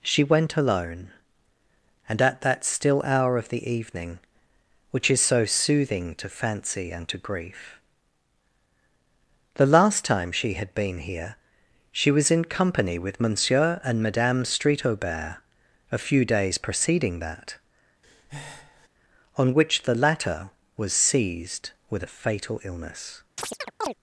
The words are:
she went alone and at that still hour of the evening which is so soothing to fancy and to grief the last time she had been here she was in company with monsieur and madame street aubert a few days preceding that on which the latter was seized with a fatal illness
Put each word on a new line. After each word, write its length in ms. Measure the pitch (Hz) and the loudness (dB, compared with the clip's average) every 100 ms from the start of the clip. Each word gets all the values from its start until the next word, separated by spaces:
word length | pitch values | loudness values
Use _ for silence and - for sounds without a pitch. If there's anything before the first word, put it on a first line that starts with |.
she 200 | - - | 0 2
went 340 | 143 160 160 160 | 4 4 4 2
alone 540 | 135 95 85 85 92 - _ _ _ _ _ _ _ _ - | 2 2 -2 -10 -14 -20 _ _ _ _ _ _ _ _ -6
and 120 | 110 | 2
at 180 | 131 131 | 2 2
that 240 | 135 - | -2 0
still 380 | - - 143 139 | -2 0 2 2
hour 320 | 139 135 127 123 | 2 2 2 0
of 120 | - | -2
the 200 | 120 - | -6 -4
evening 500 | 120 110 87 85 85 _ _ _ _ _ _ _ | -4 -4 -10 -10 -12 _ _ _ _ _ _ _
which 200 | 131 - | -2 2
is 120 | 131 | 2
so 240 | - 123 | 4 4
soothing 720 | 107 - - 147 135 98 87 | 4 0 2 2 2 -2 -4
to 120 | 82 101 | -8 -12
fancy 640 | - 117 104 - - 87 | -4 -4 -4 -6 -8 -8
and 160 | 85 85 | -8 -8
to 100 | 90 | -10
grief 640 | - 95 85 - - - _ _ _ _ _ _ _ _ _ _ _ _ _ _ _ _ _ | -6 -8 -8 -16 -20 -20 _ _ _ _ _ _ _ _ _ _ _ _ _ _ _ _ _
the 100 | - | 2
last 380 | 139 160 208 - | 6 8 6 2
time 300 | - 101 87 | 0 0 0
she 200 | - 117 | -2 -4
had 200 | 92 98 | -4 -4
been 260 | - 101 90 | -4 -4 -4
here 380 | 80 87 85 - _ _ _ _ _ | -8 -8 -10 -14 _ _ _ _ _
she 180 | - 147 | 0 2
was 220 | 143 147 | 4 4
in 140 | 165 | 2
company 520 | 165 - 185 - 95 87 | 0 0 0 2 -2 -2
with 220 | 92 - | -6 -2
monsieur 600 | 113 104 - 131 165 175 | 0 0 2 2 2 -2
and 180 | 131 113 | -2 0
madame 420 | 110 110 120 127 | 0 2 2 0
street 420 | 120 - 147 147 | -2 0 0 2
aubert 520 | 131 104 90 80 78 82 _ _ _ _ _ | 0 -2 -4 -4 -6 -12 _ _ _ _ _
a 60 | - | -6
few 280 | - 139 | 0 2
days 320 | 117 110 95 - | 4 2 0 -2
preceding 640 | - - - 170 113 85 | -4 -2 0 2 0 -2
that 380 | 82 80 - - _ _ _ _ _ _ _ 143 143 - - _ _ _ _ _ _ - | -8 -10 -14 -18 _ _ _ _ _ _ _ -16 -16 -18 -20 _ _ _ _ _ _ 2
on 160 | 127 | 4
which 300 | 135 156 - | 4 2 0
the 120 | - | 0
latter 540 | 117 147 156 - 80 95 _ _ | 2 2 2 -4 -4 -8 _ _
was 180 | - 101 | -6 -2
seized 800 | - - 139 98 85 85 - - _ _ | 2 2 2 0 -4 -8 -12 -14 _ _
with 140 | 104 | -6
a 100 | - | -6
fatal 460 | - 117 104 - 113 | -6 -4 -4 -6 -8
illness 580 | 98 87 80 - - - _ - - - - _ 381 - | -8 -10 -12 -12 -16 -18 _ -12 -10 -10 -14 _ -6 -4